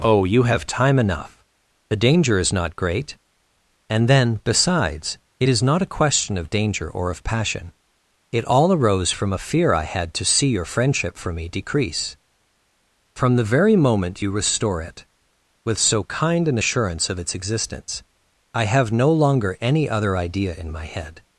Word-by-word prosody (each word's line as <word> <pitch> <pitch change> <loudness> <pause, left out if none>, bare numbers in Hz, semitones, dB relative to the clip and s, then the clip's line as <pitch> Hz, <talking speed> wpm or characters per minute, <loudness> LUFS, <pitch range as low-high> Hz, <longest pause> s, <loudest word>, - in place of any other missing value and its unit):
"Oh, 110 -4 +4
you 120 +7 +4
have 120 -1 +1
time 135 +2 +2
enough; 95 - -2 0.5
the - - 0
danger 120 - +4
is 90 - +2
not 85 -4 -3
great; 90 -3 -4 0.7
and 110 +2 +1
then, 120 -5 +4
besides, 115 - +1 0.2
it 130 - +2
is 130 -3 +3
not 150 +9 +2
a 195 - -4
question 135 -10 +2
of 85 - -8
danger 105 -6 -2
or 90 0 -5
of - - -11
passion. 110 -6 -4 0.6
It 115 -1 -2
all 145 +9 +4
arose 100 - +2
from 100 -2 -3
a - - -3
fear 160 - +1
I 80 - 0
had 85 0 -6
to - - -3
see 140 - +5
your 115 -5 -1
friendship 120 -8 -1
for 90 - -7
me 85 0 -9
decrease. 95 +1 -3 1.0
From 125 -1 +2
the 120 - +2
very 175 - +4
moment 105 - +1
you 100 -1 -3
restore 100 -3 0
it, 85 - -16 0.6
with 115 -3 -2
so 110 -3 +4
kind 165 - -1
an 130 -7 0
assurance 105 -6 0
of 95 -3 -6
its 85 - -4
existence, 105 +5 -5 0.5
I 115 - 0
have 125 +1 +2
no 130 +7 +3
longer 135 -11 +2
any 140 +5 +1
other 105 -4 -1
idea 90 +1 -4
in 80 -3 -11
my 80 -1 -11
head." 75 - -12
110 Hz, 175 wpm, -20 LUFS, 95-130 Hz, 1.0 s, see